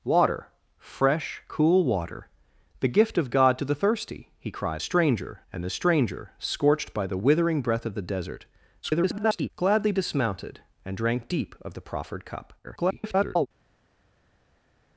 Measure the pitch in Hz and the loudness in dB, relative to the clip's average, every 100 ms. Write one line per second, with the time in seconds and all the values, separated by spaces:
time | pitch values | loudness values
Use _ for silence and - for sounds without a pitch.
0 | 120 170 131 73 - _ _ _ - - | 2 4 4 0 -8 _ _ _ -20 2
1 | 135 156 - - - - 156 185 156 95 | 2 2 -4 -12 -10 2 4 6 4 0
2 | 82 - - _ _ _ _ _ 131 151 | -2 -10 -14 _ _ _ _ _ 2 4
3 | 220 - 131 135 131 123 135 143 202 233 | 4 2 0 4 4 4 -2 0 0 0
4 | - 76 - _ 107 - 95 78 - 175 | -6 -12 -14 _ -10 -4 -4 -4 0 2
5 | 160 107 67 - _ 92 90 - 180 160 | 4 2 -2 -12 _ -6 -6 0 2 2
6 | 117 64 53 _ - - 143 151 - 107 | 2 -2 -12 _ -10 0 2 2 -2 -4
7 | 95 95 113 156 170 160 120 113 117 104 | -2 0 2 4 2 0 0 -2 -2 -6
8 | 87 95 82 64 - _ _ _ - 160 | -4 -4 -4 -10 -14 _ _ _ -4 0
9 | 175 190 214 - 127 - 185 214 208 190 | 0 0 -2 0 -6 -2 2 2 2 0
10 | - 143 120 95 - - _ _ 95 95 | -2 0 0 -2 -10 -14 _ _ -8 -2
11 | 113 120 - 175 107 - - - - 76 | 0 -2 -2 -4 -4 -8 -12 -12 -8 -8
12 | - 92 - - - - - - 175 190 | -6 -10 -10 -12 -12 -18 -18 -4 -4 -2
13 | 208 190 202 - 139 _ _ _ _ _ | -2 -2 0 -2 -4 _ _ _ _ _
14 | _ _ _ _ _ _ _ _ _ | _ _ _ _ _ _ _ _ _